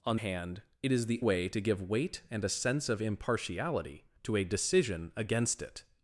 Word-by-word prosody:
On 115 -1 +1
hand, 95 -3 -4 0.2
it 135 -1 +2
is 120 -2 +3
the 115 +1 -1
way 95 -7 +2
to 110 +3 -2
give 100 -3 0
weight 125 - -1
and 110 -3 -3
a - - +1
sense 125 +8 +1
of 110 -2 0
impartiality 110 -3 -2 0.2
to 105 - 0
a 100 - +2
decision 100 - +2
against 115 +2 +1
it. - - -12
110 Hz, 190 wpm, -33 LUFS, 95-120 Hz, 0.2 s, is